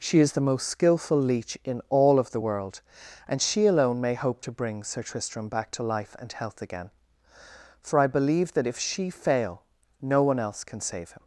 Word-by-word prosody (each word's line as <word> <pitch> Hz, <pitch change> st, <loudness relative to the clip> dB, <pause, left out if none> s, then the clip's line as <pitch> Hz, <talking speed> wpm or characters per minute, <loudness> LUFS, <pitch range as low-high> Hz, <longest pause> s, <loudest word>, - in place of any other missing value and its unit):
She 170 Hz, -, +5 dB
is 145 Hz, -2 st, +6 dB
the 150 Hz, -, -1 dB
most 135 Hz, -2 st, +1 dB
skilful 170 Hz, -4 st, +3 dB
leech 125 Hz, -4 st, -1 dB
in 130 Hz, -2 st, -5 dB
all 140 Hz, 0 st, +7 dB
of 130 Hz, -3 st, +1 dB
the 115 Hz, -, -3 dB
world, 100 Hz, -3 st, -4 dB, 0.5 s
and 135 Hz, -1 st, -1 dB
she 215 Hz, 0 st, +4 dB
alone 135 Hz, -11 st, +4 dB
may 120 Hz, 0 st, 0 dB
hope 125 Hz, 0 st, -3 dB
to 130 Hz, -, -9 dB
bring 110 Hz, -3 st, -6 dB
Sir -, -, -6 dB
Tristram 110 Hz, -2 st, -7 dB
back 110 Hz, 0 st, -5 dB
to -, -, -6 dB
life 110 Hz, -2 st, -4 dB
and -, -, -12 dB
health -, -, -9 dB
again, 90 Hz, +2 st, -10 dB, 0.9 s
for 150 Hz, -, 0 dB
I 140 Hz, -, +7 dB
believe 150 Hz, +6 st, +1 dB
that 120 Hz, -, +1 dB
if 120 Hz, -, -5 dB
she 190 Hz, -2 st, -2 dB
fail 115 Hz, -, -1 dB, 0.4 s
no 140 Hz, +1 st, +3 dB
one 140 Hz, -2 st, +3 dB
else 105 Hz, -3 st, -5 dB
can 110 Hz, -, -13 dB
save 85 Hz, -4 st, -6 dB
him." -, -, -22 dB
125 Hz, 210 wpm, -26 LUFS, 110-140 Hz, 0.9 s, all